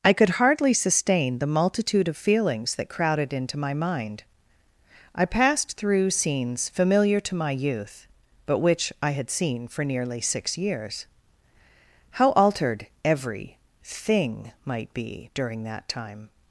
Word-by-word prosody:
I 195 Hz, -, +8 dB
could 215 Hz, -1 st, +5 dB
hardly 265 Hz, -, +4 dB
sustain 180 Hz, -, +3 dB
the 145 Hz, -, -2 dB
multitude 185 Hz, +6 st, +1 dB
of 160 Hz, -3 st, -3 dB
feelings 185 Hz, -, +1 dB
that -, -, -6 dB
crowded 155 Hz, -4 st, -1 dB
into 130 Hz, 0 st, -5 dB
my 140 Hz, -1 st, -4 dB
mind. 135 Hz, -10 st, -4 dB, 0.9 s
I 180 Hz, -, +2 dB
passed 260 Hz, +10 st, +2 dB
through 195 Hz, -2 st, +2 dB
scenes 135 Hz, -10 st, 0 dB
familiar 205 Hz, +3 st, +3 dB
to 190 Hz, -, -5 dB
my 160 Hz, -4 st, -2 dB
youth, 130 Hz, -6 st, -5 dB, 0.4 s
but -, -, +2 dB
which 170 Hz, 0 st, +2 dB
I 150 Hz, +1 st, +1 dB
had 140 Hz, -4 st, -5 dB
seen 125 Hz, -10 st, -2 dB
for 150 Hz, +5 st, -5 dB
nearly 125 Hz, -3 st, -4 dB
six 115 Hz, -, -1 dB
years. 195 Hz, +3 st, -5 dB, 1.1 s
How 260 Hz, +2 st, +6 dB
altered 150 Hz, -, +3 dB, 0.2 s
every 135 Hz, -10 st, -2 dB, 0.3 s
thing 125 Hz, -, -2 dB
might 115 Hz, -5 st, -6 dB
be 120 Hz, -2 st, -9 dB
during 115 Hz, -5 st, -5 dB
that 110 Hz, -1 st, -10 dB
time! 110 Hz, -2 st, -9 dB
150 Hz, 140 wpm, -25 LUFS, 125-195 Hz, 1.1 s, I